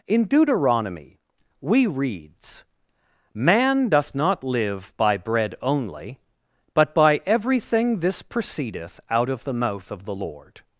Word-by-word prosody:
In 225 +3 +3
Deuteronomy 120 - +1 0.4
we 250 +6 +3
reads 130 - -6 0.7
"Man 240 - +3
doth 145 -5 +2
not 160 +3 0
live 110 -6 -3
by 105 -2 +2
bread 110 +3 -2
only, 130 -2 -4 0.5
but 155 0 +3
by 155 -2 +5
everything 230 0 +1
this 180 +2 -1
proceedeth 125 - -7
out 115 +2 +1
of 130 -3 -5
the 135 - -4
mouth 100 -6 -4
of 100 -2 -10
the 100 - -6
Lord." 85 -7 -10
135 Hz, 130 wpm, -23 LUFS, -, 0.7 s, by